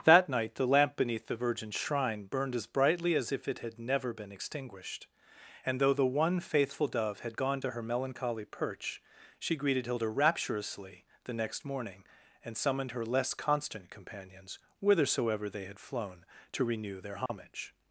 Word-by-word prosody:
That 175 +1 +11
night, 115 -4 0
the 130 - +1
lamp 145 +2 +6
beneath 115 -5 -1
the - - -1
Virgin's 115 -3 -2
shrine 130 -8 0
burned 130 +6 -2
as 120 - -2
brightly 170 +5 +3
as 150 - +1
if 135 - -3
it - - -2
had 115 -1 -7
never 125 +1 0
been 105 -3 -11
extinguished; 100 -1 -7 0.6
and 130 +1 0
though 135 0 +7
the 135 -1 +3
one 155 +8 +3
faithful 145 -3 +2
dove 110 -6 -1
had 115 -1 -6
gone 135 +2 0
to 130 - -1
her 120 -1 -5
melancholy 120 -1 -3
perch, - - -5 0.4
she 165 - 0
greeted 135 -4 +1
Hilda 120 -2 0
rapturously 105 - 0 0.2
the 125 - -5
next 115 +5 -3
morning, 115 -9 -6 0.4
and 115 -1 -6
summoned 135 -2 +1
her 115 -1 -4
less 130 +2 +2
constant 145 - -1
companions, 95 -1 -12 0.2
whithersoever 120 - +4
they 100 -1 -7
had 100 +1 -12
flown, 95 -8 -7 0.2
to 130 - +1
renew 110 -5 -3
their 100 0 -8
homage. 120 -7 -6
120 Hz, 170 wpm, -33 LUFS, 110-140 Hz, 0.6 s, That